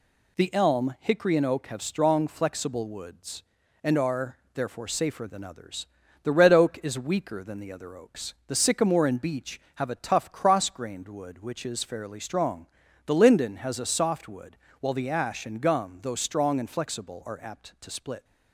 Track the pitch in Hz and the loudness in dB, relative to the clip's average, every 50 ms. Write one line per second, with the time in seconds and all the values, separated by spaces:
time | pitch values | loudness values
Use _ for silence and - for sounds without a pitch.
0 | _ _ _ _ _ _ _ - 185 180 - 202 196 165 131 123 123 131 131 _ | _ _ _ _ _ _ _ 0 0 2 4 4 4 4 4 2 0 -4 -4 _
1 | - - 220 - - 190 165 151 143 131 127 135 - - 117 107 - - - - | -2 -2 -2 0 2 0 2 2 2 0 0 -2 -4 -10 -12 -10 -10 -8 -2 2
2 | 151 156 160 156 156 143 - - 165 151 - - - 151 123 120 110 107 107 101 | 4 4 4 4 0 -2 -2 -2 -2 -2 -2 -4 -6 -4 -4 -4 -6 -6 -8 -10
3 | 87 87 82 _ _ - - - _ _ _ _ _ _ _ _ - 151 156 151 | -12 -12 -16 _ _ -16 -16 -16 _ _ _ _ _ _ _ _ -2 0 2 2
4 | 131 127 127 127 131 123 - _ _ _ _ - 123 107 - - 113 104 - - | 2 0 0 -2 -6 -8 -10 _ _ _ _ -6 -6 -6 -6 -10 -10 -8 -4 -2
5 | 160 151 - - 117 101 104 101 98 92 82 - - - - - - _ _ _ | -4 -4 -4 -8 -12 -12 -12 -12 -14 -14 -14 -18 -20 -14 -14 -14 -14 _ _ _
6 | _ _ _ _ _ 151 143 165 175 180 180 165 170 165 - - - 151 120 131 | _ _ _ _ _ 0 6 8 10 10 10 10 8 6 2 -6 -8 -6 -6 -6
7 | 123 143 190 202 - - 110 95 95 104 104 101 101 95 92 90 92 90 92 90 | -4 -2 -2 -2 -4 -6 -12 -10 -10 -10 -12 -10 -10 -12 -12 -14 -14 -16 -16 -16
8 | 82 _ - - - - - _ _ _ 139 - - - 233 - 233 196 175 175 | -18 _ -16 -14 -14 -14 -14 _ _ _ -2 2 2 2 2 2 2 4 4 4
9 | 156 139 123 123 - 170 156 123 - - - - _ _ _ - 143 123 120 _ | 4 4 2 0 -2 -4 -6 -6 -8 -10 -16 -16 _ _ _ -6 -6 -6 -6 _
10 | - - 196 170 - - - - - 190 190 190 - - _ - 120 107 101 92 | 0 2 2 2 2 -2 -14 2 4 4 6 6 2 -2 _ -8 -10 -10 -10 -12
11 | 92 107 104 101 92 90 90 90 101 120 123 - - 131 120 117 - - 123 110 | -14 -14 -14 -14 -14 -14 -16 -12 -10 -10 -10 -8 -8 -8 -6 -6 -8 -8 -8 -10
12 | 107 101 104 107 - - - 185 170 131 95 82 85 _ _ _ _ _ _ _ | -10 -10 -12 -12 -10 -4 -2 0 0 0 -2 -6 -14 _ _ _ _ _ _ _
13 | _ - 151 160 214 254 247 165 127 104 98 - 131 131 120 117 120 - - - | _ -2 4 8 8 8 8 6 4 -2 -4 -8 -8 -8 -6 -6 -4 -4 0 0
14 | 165 165 165 - - - 101 90 87 87 - _ _ _ - _ - 131 131 131 | 0 0 0 -6 -10 -18 -16 -16 -18 -20 -20 _ _ _ -14 _ -4 -2 -2 -2
15 | 127 131 151 165 143 117 104 - - 117 110 113 131 165 160 131 104 90 92 92 | -4 -2 -2 -2 -2 -4 -6 -10 -10 -10 -8 0 2 2 2 2 -2 -8 -14 -10
16 | 107 131 120 - - - - 156 147 147 143 131 120 - - 170 151 - - - | -8 -6 -4 -4 -6 -2 0 0 2 2 2 0 -4 -4 -4 -6 -6 -6 -8 -10
17 | 98 - 90 87 - - 110 - - 113 104 _ _ - _ _ - - - - | -10 -12 -14 -14 -10 -12 -12 -10 -10 -14 -14 _ _ -20 _ _ -16 -12 -12 -12
18 | _ 139 120 104 _ _ _ _ _ _ | _ -10 -10 -10 _ _ _ _ _ _